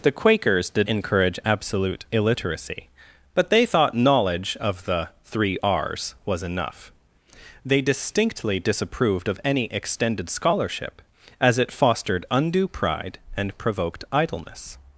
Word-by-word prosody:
The 145 - +5
Quakers 135 - +3
did 105 0 +1
encourage 95 -4 +1
absolute 100 -3 -1
illiteracy, 110 -7 -1 0.4
but 180 0 +2
they 225 +3 +7
thought 165 - +3
knowledge 110 -8 +3
of 100 -3 -4
the 85 -2 -1 0.2
"three 105 -5 -1
R's" - - -1
was - - -3
enough; 90 0 -6 0.7
they 135 +1 +3
distinctly 140 - 0
disapproved 105 -1 -1
of 95 -2 -3
any 140 -3 +2
extended 105 -3 -2
scholarship, - - -1 0.4
as 125 -1 +5
it 125 - +2
fostered 100 -6 +1
undue 165 +9 +2
pride 90 - -4 0.2
and 100 0 -3
provoked 95 -7 -3
idleness. - - -3
105 Hz, 125 wpm, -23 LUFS, 95-135 Hz, 0.7 s, they